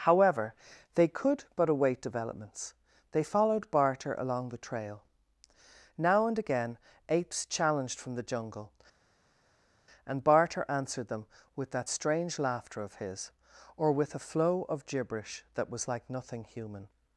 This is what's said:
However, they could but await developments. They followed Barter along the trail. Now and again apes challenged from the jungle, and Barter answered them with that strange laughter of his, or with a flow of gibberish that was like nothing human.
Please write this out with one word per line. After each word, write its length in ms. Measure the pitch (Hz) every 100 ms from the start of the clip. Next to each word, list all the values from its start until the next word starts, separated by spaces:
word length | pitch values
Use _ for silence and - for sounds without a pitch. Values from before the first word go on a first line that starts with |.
However, 500 | - 180 196 135 107 _ - - _
they 120 | - 165
could 360 | - 269 285 -
but 140 | - 165
await 320 | 143 135 123
developments. 720 | 131 117 113 107 104 - - _ _ _ _
They 100 | 156
followed 480 | 156 202 220 220 -
Barter 460 | 151 139 131 147
along 340 | - 127 123 127
the 80 | 117
trail. 480 | - 120 104 104 _ _ _ _ _ _ - - -
Now 300 | - 170 202
and 140 | 226 220
again 400 | 214 127 117 117 _ _ -
apes 380 | 170 175 -
challenged 540 | - - 160 151 127 -
from 160 | -
the 100 | 123
jungle, 480 | 117 120 113 107 104 _ - _ _ _ _ _ _ _ _ _ _ -
and 200 | - 135
Barter 400 | 139 151 170 - -
answered 400 | 143 135 - 117
them 180 | 110 110 - _
with 160 | - 135
that 180 | 127 -
strange 520 | - 151 160 175 156
laughter 420 | 135 120 - -
of 140 | 101 -
his, 360 | 101 95 - _ _ - - -
or 160 | 156
with 240 | 143 147 -
a 100 | -
flow 380 | 160 165 180
of 240 | - 151 -
gibberish 580 | 139 117 110 104 - _
that 160 | - -
was 180 | 117 -
like 220 | 120 -
nothing 340 | 127 - 120
human. 460 | 110 - 110 101 101 _ _